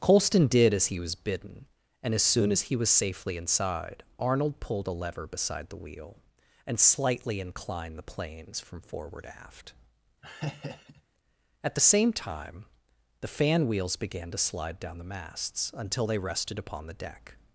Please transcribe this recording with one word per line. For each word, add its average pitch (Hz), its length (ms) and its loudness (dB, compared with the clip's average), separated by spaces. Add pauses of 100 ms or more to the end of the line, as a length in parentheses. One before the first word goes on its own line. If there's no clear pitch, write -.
Colston 190 460 8
did 117 260 8
as 95 140 2
he 92 120 -2
was 85 140 -4
bidden, 98 540 -8 (340)
and 110 140 0
as 110 80 2
soon - 280 4
as - 120 2
he - 120 -2
was 113 140 0
safely 95 480 0
inside 85 680 -2 (140)
Arnold 135 420 0
pulled 101 280 -4
a 95 40 -2
lever 85 360 -6
beside - 420 -6
the 87 80 -10
wheel, 78 400 -14 (480)
and 123 140 -2
slightly 127 600 4
inclined 85 600 -6
the 78 40 -14
planes 80 560 -8
from 85 220 -12
forward - 460 -10
aft. - 480 -18 (1900)
At 143 120 -2
the 156 80 2
same 220 320 6
time 85 500 -8 (560)
the - 80 -6
fan 151 380 2
wheels 98 300 0
began 87 340 -6
to - 80 -6
slide 85 420 -4
down 82 160 -8
the 85 80 -12
masts 87 680 -8
until 113 320 -2
they 110 120 0
rested 92 400 -4
upon 80 280 -8
the 82 80 -10
deck. - 420 -12 (180)